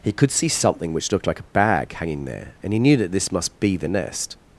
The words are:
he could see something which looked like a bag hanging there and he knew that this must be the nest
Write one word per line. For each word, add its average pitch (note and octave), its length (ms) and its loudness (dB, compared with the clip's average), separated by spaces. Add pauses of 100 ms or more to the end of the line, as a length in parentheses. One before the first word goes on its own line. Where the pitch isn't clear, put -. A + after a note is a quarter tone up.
he G#2+ 80 0
could C3+ 200 2
see - 160 0
something F2 460 0
which D#2+ 180 -4
looked G2 160 0
like D#2+ 120 -2
a - 40 -16 (100)
bag G2+ 400 2
hanging D2+ 320 -4
there A1 380 -10
and F#2+ 100 -2
he G#2+ 60 2
knew C#3 180 6
that G2 140 0
this F#2+ 200 -2
must - 280 -4
be G2 180 2
the D2+ 100 -4
nest - 500 -4 (220)